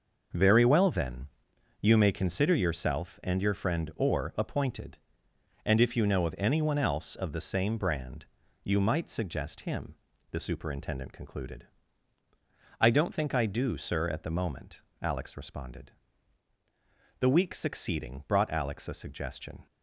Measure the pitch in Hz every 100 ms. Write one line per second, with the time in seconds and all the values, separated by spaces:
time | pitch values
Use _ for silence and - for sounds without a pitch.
0 | _ _ _ 87 95 110 120 151 190 95
1 | 65 62 67 _ _ _ _ _ 101 110
2 | 104 - 92 - 151 156 87 78 76 71
3 | 87 - 90 92 101 98 95 85 82 -
4 | 135 78 73 - 110 143 135 - 71 -
5 | _ _ _ _ _ _ - 110 120 120
6 | 104 95 85 - 101 156 151 147 110 73
7 | - - 90 80 - 95 98 113 92 71
8 | 64 67 - _ _ _ - 98 98 147
9 | - - 98 - 73 - - 117 - -
10 | _ _ _ 82 - 82 80 69 - 69
11 | 65 - 73 - 65 62 - _ _ _
12 | _ _ _ _ _ _ _ - 120 120
13 | 170 - 151 131 110 104 131 73 - 82
14 | 85 80 85 82 90 71 - - _ _
15 | 85 69 - - - 76 64 62 67 _
16 | _ _ _ _ _ _ _ _ _ _
17 | _ _ 131 147 185 - 156 - - 78
18 | 60 65 - 101 110 78 71 71 - 78
19 | 76 - 67 - - 76 - _